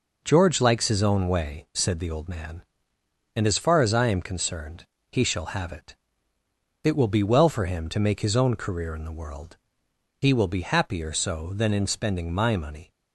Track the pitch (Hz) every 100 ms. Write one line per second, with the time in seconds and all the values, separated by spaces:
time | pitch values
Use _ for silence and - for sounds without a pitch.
0 | _ _ - 151 190 139 123 117 - 101
1 | 104 101 90 90 73 76 - - - 82
2 | 85 78 76 82 80 85 _ _ _ _
3 | _ _ _ 117 107 - - 170 113 113
4 | 123 92 - 90 - 85 76 82 - _
5 | _ - 117 - 82 101 85 69 - -
6 | _ _ _ _ _ _ _ _ 156 151
7 | 113 107 101 123 160 117 90 87 82 107
8 | 104 101 110 113 131 107 - 87 82 78
9 | 78 80 78 73 80 - _ _ _ _
10 | _ _ 139 127 95 95 - 165 - 90
11 | 80 80 - 80 82 98 110 101 98 -
12 | 110 90 85 87 117 101 76 76 - _
13 | _